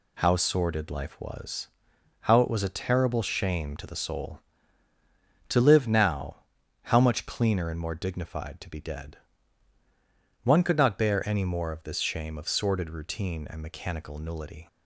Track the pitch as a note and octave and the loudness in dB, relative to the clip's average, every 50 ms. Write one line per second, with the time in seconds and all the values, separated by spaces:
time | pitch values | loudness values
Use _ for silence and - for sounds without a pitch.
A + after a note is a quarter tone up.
0 | _ _ _ - - F2 F2+ F2+ - - - F#2 F2 E2+ D#2 D#2 D#2 - D2+ C#2+ | _ _ _ 0 2 2 2 2 0 -2 0 0 0 0 -2 -4 -6 -4 -6 -6
1 | C#2 C#2+ - _ - - - - - - - - - _ _ _ _ _ _ _ | -6 -6 -8 _ -10 -10 -10 -10 -10 -10 -10 -12 -12 _ _ _ _ _ _ _
2 | _ _ _ _ - - A2+ A#2+ B2 - A2+ G#2 G2 F#2 - - - - B2 C3 | _ _ _ _ 2 4 6 6 6 4 0 -2 -2 -2 -4 -6 -2 2 2 4
3 | C3 B2 A#2 A#2 G#2+ - - - - F#2+ F2+ E2+ D#2 D2 D2 - - - - - | 4 2 2 0 -2 -2 -2 -2 0 0 0 0 -2 -4 -6 -8 -10 -10 -8 -8
4 | - - D#2 C#2+ C#2 - D#2 - _ _ _ _ _ _ _ _ _ _ _ _ | -6 -4 -4 -4 -4 -6 -10 -14 _ _ _ _ _ _ _ _ _ _ _ _
5 | _ _ _ _ _ _ _ _ _ _ - B2 B2 C#3+ D3+ D3+ B2+ A2+ A2 A2 | _ _ _ _ _ _ _ _ _ _ 2 6 8 8 8 8 8 4 4 4
6 | G#2 F2+ D2+ C#2 C#2 C#2+ - - _ _ _ _ _ _ _ _ _ - A#2+ A#2+ | 4 4 2 -2 -8 -10 -12 -16 _ _ _ _ _ _ _ _ _ 4 6 6
7 | B2+ B2 A2+ - - - - - A#2 A2+ G#2+ F#2 E2+ E2 E2 E2 E2 E2 E2 E2+ | 6 6 4 2 -6 -10 -2 0 2 2 2 2 0 -2 -4 -4 -4 -4 -4 -2
8 | - F#2+ F2+ F#2 E2+ - - D#2 C#2+ C#2+ C#2+ - - F2 - D2+ - D#2+ D2 C#2 | -4 -4 -4 -4 -8 -6 -6 -8 -8 -8 -12 -14 -14 -10 -10 -10 -8 -8 -8 -8
9 | C#2 C#2+ - - _ _ _ _ _ _ _ _ _ _ _ _ _ _ _ _ | -10 -14 -18 -20 _ _ _ _ _ _ _ _ _ _ _ _ _ _ _ _
10 | _ _ _ _ _ _ _ _ _ A#2 D#3+ F3 F3 - D#3+ D3 C#3+ A#2+ F#2+ - | _ _ _ _ _ _ _ _ _ 4 4 4 4 2 2 4 2 2 2 2
11 | A2+ G#2 G#2 F#2+ - G#2 G#2 G2+ F#2+ F2+ F2 F2 E2+ D#2+ D#2+ D#2+ _ D2+ D2 - | 2 2 2 0 0 0 0 0 0 0 0 -2 -2 -4 -6 -8 _ -8 -6 -4
12 | - - - E2 D#2 D#2 D#2 D#2 D#2 - - - G#2 G2 G2 F#2 F2 D#2+ E2 D#2 | -4 -4 -4 -6 -6 -6 -8 -8 -6 -4 -4 -2 0 0 0 0 -2 -4 -6 -8
13 | D2+ - - - G2+ F#2 E2 D#2+ D2+ - - D#2+ D#2 D#2 - - - F#2 E2+ D#2+ | -8 -8 -6 -4 -4 -4 -4 -4 -6 -8 -8 -8 -10 -10 -10 -8 -6 -6 -6 -6
14 | - D2+ D2 D2+ D#2 E2 E2 D#2+ D2+ D2 D2+ D#2 E2 _ _ _ _ | -6 -8 -10 -8 -6 -6 -6 -6 -8 -10 -12 -14 -16 _ _ _ _